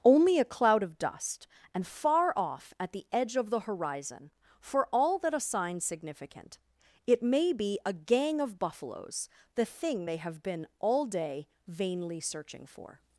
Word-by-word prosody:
Only 310 +8 +9
a 260 - +5
cloud 220 -4 +5
of 165 -5 -7
dust, - - -4 0.3
and 185 0 -3
far 325 - +3
off - - -3
at 185 0 -5
the 195 -2 -10
edge 245 0 0
of 250 -4 +1
the 235 -1 +1
horizon. 145 -8 -6 0.3
For 270 0 +1
all 295 +11 +4
that 325 -3 0
a 305 - +2
sign 175 -7 -1
significant. 160 -4 -7 0.5
It 240 -1 +5
may 280 +8 +4
be 205 -8 -2
a 195 - 0
"gang" 250 - +2
of 240 -10 -3
buffaloes, - - -5 0.3
the 235 - +3
thing 245 - -4
they 165 -1 -4
have 165 -2 -9
been 170 -4 -6
all 255 +9 +3
day 155 - -4 0.2
vainly 175 -2 -4
searching 155 -1 -7
for. - - -18
205 Hz, 170 wpm, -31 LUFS, 170-265 Hz, 0.5 s, Only